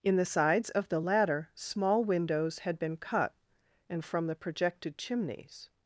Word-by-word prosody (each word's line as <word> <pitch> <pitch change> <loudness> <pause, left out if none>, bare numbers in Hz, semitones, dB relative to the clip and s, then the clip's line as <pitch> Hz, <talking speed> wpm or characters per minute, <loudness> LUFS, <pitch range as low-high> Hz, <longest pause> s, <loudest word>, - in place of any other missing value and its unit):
In 195 -1 +4
the 180 -1 +4
sides 170 +5 +3
of 200 -1 0
the 165 -4 0
latter 165 -4 +2
small 205 +3 +2
windows 165 -4 +1
had 175 -4 -3
been 160 0 -3
cut, - - 0 0.6
and 165 -2 -5
from 165 -1 -1
the 160 - -2
projected 170 -1 -3
chimneys. 245 -2 -5
170 Hz, 165 wpm, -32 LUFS, 160-195 Hz, 0.6 s, In